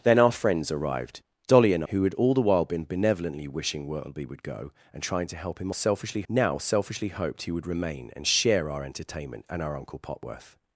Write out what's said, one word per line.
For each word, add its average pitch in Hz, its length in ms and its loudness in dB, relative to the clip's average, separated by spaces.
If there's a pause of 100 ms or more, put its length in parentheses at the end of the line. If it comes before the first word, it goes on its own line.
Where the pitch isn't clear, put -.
Then 117 160 8
our 120 120 8
friends 85 400 0
arrived. 71 500 -4 (240)
Dolly 117 280 8
and 80 140 0
who 98 160 2
had 95 100 2
all 127 200 2
the 131 80 4
while 95 240 4
been 82 200 -4
benevolently 85 600 -2
wishing 71 380 -6
Wortleby 71 400 -8
would 65 160 -14
go, 60 300 -10 (220)
and 76 100 -8
trying 87 240 -2
to - 80 -12
help 82 240 -8
him 92 120 -6
selfishly, 104 560 -2
now 107 300 2
selfishly 104 520 -2
hoped 90 340 -6
he 87 80 -6
would 85 160 -4
remain 80 480 -6
and 76 100 -10
share 90 440 2
our 71 140 -6
entertainment 71 680 -10
and 85 120 -6
our 73 140 -4
Uncle 67 240 -12
Popworth. - 560 -12 (200)